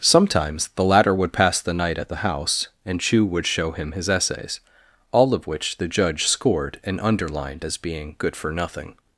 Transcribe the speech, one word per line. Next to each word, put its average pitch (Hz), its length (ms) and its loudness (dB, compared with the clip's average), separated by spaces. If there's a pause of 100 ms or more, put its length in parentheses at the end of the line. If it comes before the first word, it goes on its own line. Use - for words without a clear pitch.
Sometimes 80 720 2
the 92 80 0
latter 98 300 6
would 92 180 0
pass 92 300 2
the 87 140 -4
night 85 240 -2
at - 100 -8
the 87 80 -8
house, 80 520 -4 (180)
and 90 160 -4
Chu 110 240 4
would 87 200 -2
show 82 260 -2
him 78 200 -8
his 87 220 -4
essays, - 500 -2 (500)
all 127 220 6
of 90 140 -2
which - 320 -6
the 92 80 -2
Judge 82 400 0
scored 80 560 0
and 95 180 -4
underlined 76 640 -2
as 78 160 -6
being 76 400 -8
good 82 160 -2
for - 160 -6
nothing. 80 460 -6 (220)